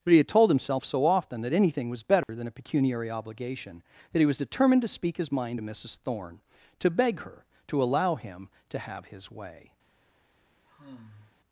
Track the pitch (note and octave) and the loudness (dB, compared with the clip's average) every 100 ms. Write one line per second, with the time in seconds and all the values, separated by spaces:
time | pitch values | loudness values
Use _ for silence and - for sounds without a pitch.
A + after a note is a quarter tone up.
0 | F3 E3 C#3 G#3+ A3 C#3 - C3 - C3+ | 6 6 6 4 6 4 0 -4 -2 0
1 | D3 F#3 - A#2 A#2+ E3+ F#3+ C#3+ A#2+ A#2+ | 2 2 -2 -8 -2 2 2 2 -6 -8
2 | - F#3+ - A2+ A#2+ - - D3+ C3+ A#2+ | 2 2 2 -8 -10 -12 -4 0 0 0
3 | A2+ A2+ A2 A2 B2 C3 - E2+ _ - | -6 -8 -10 -10 -10 -10 -12 -18 _ -20
4 | - E3 D3 C3+ C#3 - C4 B3+ A#3 - | -4 2 2 2 -4 2 6 6 2 -4
5 | E3+ E3+ D#3+ C#3 A#2+ A#2+ G#2+ G#2 - - | -4 -4 -4 -4 -4 -6 -8 -10 -12 -8
6 | - A2 F2 F2 _ _ _ _ F3 E3+ | -6 -6 -8 -16 _ _ _ _ 0 2
7 | B3+ F3 - - _ _ - D3 B2 C#3+ | 0 -2 -12 -18 _ _ -4 0 2 2
8 | F3+ C#3+ A2 F2+ G2 _ _ B2 - G2 | 0 -2 -8 -14 -18 _ _ -10 -10 -14
9 | F2 G2 - A2 G2 D#2+ - _ _ _ | -14 -18 -16 -14 -16 -16 -20 _ _ _
10 | _ _ _ _ _ _ _ _ C#3 B2+ | _ _ _ _ _ _ _ _ -20 -20
11 | A2 G#2 G#2 _ _ | -20 -20 _ _ _